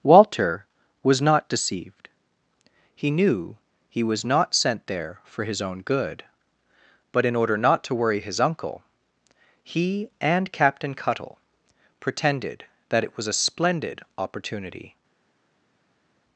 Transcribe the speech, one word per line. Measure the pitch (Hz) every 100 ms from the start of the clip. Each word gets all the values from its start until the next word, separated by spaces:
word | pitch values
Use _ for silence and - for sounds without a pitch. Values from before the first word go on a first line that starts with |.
Walter | 135 175 214 - 92 92 - _ _ _
was | 135 131
not | 147 151 _
deceived. | - - 95 92 _ - _ _ _ _ _ _ _ _
He | _ 147
knew | 151 196 104 87 110 _ _ _
he | 120
was | 113 110
not | 120 143 -
sent | - 131 117 -
there | 92 78 90
for | _ -
his | 107 101
own | 95 92
good, | - 135 92 - - _ _ _ _ _ _ _ _
but | 123
in | 123
order | 120 113
not | 107 127 156
to | -
worry | 123 117 104
his | 101 90
uncle | 139 165 78 - _ _ _ _ _ _ _ _
he | - 165 180 202 208 _
and | 143 175 190
Captain | - 143 - 143
Cuttle | 135 - 117 - - _ _ _ _ _ _
pretended | - - 151 139 101 - - _ _
that | 113
it | 113
was | - 107
a | -
splendid | - - 175 170 107 - - -
opportunity. | 95 101 - 104 92 - 95 _ _ _ _ _ _ _ _ _ _ _ _ _ _